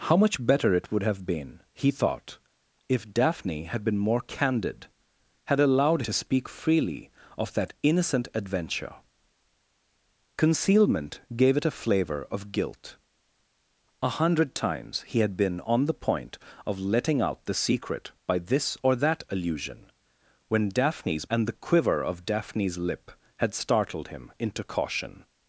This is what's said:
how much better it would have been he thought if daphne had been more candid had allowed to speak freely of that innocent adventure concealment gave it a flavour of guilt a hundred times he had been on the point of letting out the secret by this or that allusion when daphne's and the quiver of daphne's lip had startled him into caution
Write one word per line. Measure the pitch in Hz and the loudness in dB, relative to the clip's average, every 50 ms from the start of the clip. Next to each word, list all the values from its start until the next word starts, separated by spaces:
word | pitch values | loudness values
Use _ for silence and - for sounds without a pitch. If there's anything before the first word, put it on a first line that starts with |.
| - | 4
how | - 156 | 4 4
much | 185 208 208 - - 120 | 6 6 4 2 0 2
better | 117 139 139 - 110 92 | 2 2 4 4 4 4
it | 90 - - | 4 2 0
would | 107 104 98 | -2 0 0
have | 110 101 95 92 | 0 -2 -2 -4
been | 92 87 78 71 64 60 - _ _ _ | -4 -4 -4 -4 -10 -14 -20 _ _ _
he | - - 139 | 0 0 0
thought | 135 - 117 78 65 58 _ - - _ _ _ _ _ _ _ _ _ _ _ | 2 2 0 0 0 -2 _ -18 -20 _ _ _ _ _ _ _ _ _ _ _
if | 131 117 - 107 98 | -2 -2 -2 -4 0
daphne | 113 123 156 170 - - 92 80 76 82 | 2 2 2 2 -2 -6 -6 -4 -4 -6
had | 85 - 113 104 | -6 -6 -2 0
been | 110 104 101 | 0 0 0
more | 101 107 117 120 | 0 0 0 0
candid | - - - - 147 135 127 117 90 76 - - - - _ _ _ _ _ _ _ _ _ _ _ | -2 -6 -4 -2 0 0 0 0 -2 -2 -6 -8 -16 -20 _ _ _ _ _ _ _ _ _ _ _
had | - 139 135 | 0 2 4
allowed | 147 139 131 131 139 151 170 151 | 6 4 4 4 4 2 2 0
to | 123 - 101 - | -2 -4 -4 -6
speak | - _ 131 131 127 - | -2 _ -2 -2 -2 -4
freely | - - - 160 160 165 131 90 76 58 - - _ _ - - - | -16 -4 0 2 2 2 2 0 -4 -8 -12 -18 _ _ -20 -18 -6
of | - 107 107 - | -6 -6 -2 -2
that | 110 95 - - _ - | -2 -2 -2 -6 _ 0
innocent | 147 165 180 175 - - 123 120 - - | 2 2 2 2 0 -2 -2 -2 -2 -6
adventure | 113 101 95 95 90 82 78 - - - - - - _ _ _ _ _ _ _ _ _ _ _ _ _ _ _ _ _ _ _ _ _ _ _ _ _ _ _ | -6 -4 -2 -4 -4 -4 -4 -6 -8 -8 -10 -14 -18 _ _ _ _ _ _ _ _ _ _ _ _ _ _ _ _ _ _ _ _ _ _ _ _ _ _ _
concealment | - 156 160 160 - - - 196 214 214 156 104 80 73 76 - - _ _ 120 | 2 4 4 4 2 2 4 6 6 6 4 4 0 -2 -6 -12 -16 _ _ 2
gave | 117 127 131 135 | 4 4 4 4
it | 147 - | 4 0
a | 160 - | -2 -4
flavour | - - 117 104 98 90 80 76 71 67 - | -2 0 2 2 2 2 0 -4 -6 -4 -6
of | - 101 101 104 | -8 -8 -8 -4
guilt | 101 107 87 64 55 _ - - - _ _ _ _ _ _ _ _ _ _ _ _ _ _ _ _ _ _ _ _ _ | -2 -2 -2 -2 -6 _ -20 -20 -20 _ _ _ _ _ _ _ _ _ _ _ _ _ _ _ _ _ _ _ _ _
a | - 127 | -4 -4
hundred | 117 - 160 170 175 151 156 135 _ | 0 2 2 2 4 2 2 0 _
times | - - 98 80 64 57 55 - - - | -2 -2 -2 -2 -4 -8 -10 -10 -12 -10
he | - - 117 | -2 2 2
had | 107 101 95 | 2 2 2
been | 90 101 92 90 87 | 0 0 0 0 -4
on | - - 117 120 139 | -2 0 2 2 2
the | 151 160 _ | 0 -2 _
point | - - 95 73 62 55 - - - - - - - | 0 -2 0 0 -4 -10 -16 -20 -20 -20 -20 -10 -6
of | - 101 95 | -6 -4 -2
letting | 95 98 104 120 - - 151 131 | -2 0 0 0 0 0 0 0
out | 101 78 67 _ _ | 0 0 -2 _ _
the | - 95 | -6 -4
secret | - - - - 120 - - 76 - _ - _ _ _ | -2 0 0 0 0 0 -6 -6 -6 _ -14 _ _ _
by | - 90 90 | -2 -2 -2
this | 87 87 123 151 - - - - | 0 0 -2 -2 -2 -4 -8 -2
or | - 131 131 | 0 0 0
that | 120 131 151 165 _ - _ | 2 0 -2 -2 _ -6 _
allusion | 101 95 87 85 80 71 - 67 60 57 53 _ _ _ _ _ _ _ _ _ _ _ _ | -6 -4 -2 -2 -4 -4 -6 -10 -12 -14 -18 _ _ _ _ _ _ _ _ _ _ _ _
when | _ 110 110 107 98 | _ 0 0 0 0
daphne's | 95 123 131 151 165 - - 95 82 78 - _ | 0 0 0 0 -2 -2 -4 -4 -4 -4 -4 _
and | 117 117 110 | 0 0 0
the | 107 - | -2 -4
quiver | _ - - 170 170 127 107 82 73 67 | _ -2 2 2 4 4 4 2 2 0
of | 78 90 87 87 | -4 -4 -6 -4
daphne's | - 107 107 - - - 110 98 92 87 | -2 -2 -2 -4 -4 -4 -2 -2 -2 -2
lip | 87 87 87 78 - _ - - _ _ _ _ | -2 -4 -4 -4 -6 _ -20 -20 _ _ _ _
had | - 117 107 - | -4 -4 -4 -2
startled | - - - 123 110 101 - - 82 73 - | -8 -2 0 2 2 2 0 -4 -10 -8 -10
him | - 69 64 - - _ | -12 -14 -16 -18 -8 _
into | 120 107 - - | -6 -6 -4 -6
caution | 101 - - - 69 - - - - - 50 - - _ _ _ _ | -10 -4 -2 -2 -2 -2 -4 -8 -8 -8 -14 -18 -20 _ _ _ _